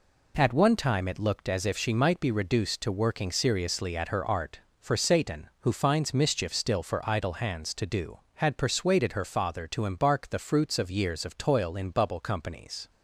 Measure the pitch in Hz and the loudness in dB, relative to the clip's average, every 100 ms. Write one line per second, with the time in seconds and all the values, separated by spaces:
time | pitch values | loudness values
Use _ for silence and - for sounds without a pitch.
0 | _ _ _ - 131 127 214 226 135 101 | _ _ _ 2 2 6 4 4 2 0
1 | 92 - 104 98 - 92 101 - - 113 | 0 0 -2 0 -2 0 0 -2 0 2
2 | 147 175 139 104 95 120 98 - - 95 | 2 2 0 0 2 2 2 -2 -4 0
3 | 113 - 95 - 135 98 87 - 92 82 | 0 0 -4 0 2 2 0 -2 -4 -4
4 | 85 101 69 98 76 - _ _ - 123 | -2 -2 0 -2 -4 -12 _ _ -4 -2
5 | - 170 - 120 - _ 127 - 139 151 | 2 2 2 -8 -12 _ -2 2 2 2
6 | 151 127 151 - 87 - - 98 - 95 | 0 2 2 0 -4 -4 0 -2 -2 -4
7 | - 107 98 87 110 82 78 - 92 104 | 0 0 -2 -4 -4 -4 -8 -6 -4 -2
8 | 80 - _ - 156 - 127 - 180 185 | -4 -10 _ -2 -2 0 -2 0 2 2
9 | 113 - 90 - 90 85 82 - 104 92 | 2 -2 -2 -2 -2 -4 -6 -2 -2 2
10 | 139 143 - - - 147 151 - 90 95 | 2 2 -2 -6 0 0 2 -2 -2 0
11 | 92 80 90 - - 131 87 95 95 117 | 0 -2 -8 -4 2 2 2 -4 -2 0
12 | 104 92 - 95 90 67 50 - - _ | 0 -2 -4 -4 -4 -12 -14 -14 -14 _